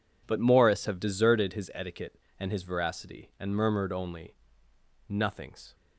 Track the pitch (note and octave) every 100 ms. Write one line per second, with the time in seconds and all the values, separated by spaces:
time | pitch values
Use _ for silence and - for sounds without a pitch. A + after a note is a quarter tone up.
0 | _ _ - G#2+ A#2+ B2+ A#2 G2+ - F#2
1 | G#2 F#2 A2 A2+ G2 A2 F#2+ - F2+ -
2 | F#2 _ _ _ F#2+ G2 F2 F2 E2+ -
3 | F2 D#2+ - _ G2 G2+ A2 G#2 F#2+ F#2
4 | F2+ E2+ E2 _ _ _ _ _ _ _
5 | - G2+ G#2+ - C2+ - - _ _